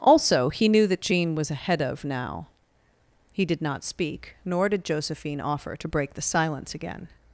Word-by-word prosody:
Also 285 - +7
he 220 +8 +3
knew 215 0 +7
that 185 -2 -1
Jean 175 -5 +2
was 155 -1 -2
ahead 155 +3 0
of 145 - -4
now. 125 - -6 0.8
He 195 - 0
did 170 -3 -2
not 140 -3 -3
speak, 165 -4 -6
nor 185 +2 +1
did 205 -4 -1
Josephine 150 -2 -4
offer 145 0 -4
to 155 +3 -8
break 150 -4 -2
the - - -10
silence 160 -5 0
again. - - -10
160 Hz, 180 wpm, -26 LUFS, 145-185 Hz, 0.8 s, Also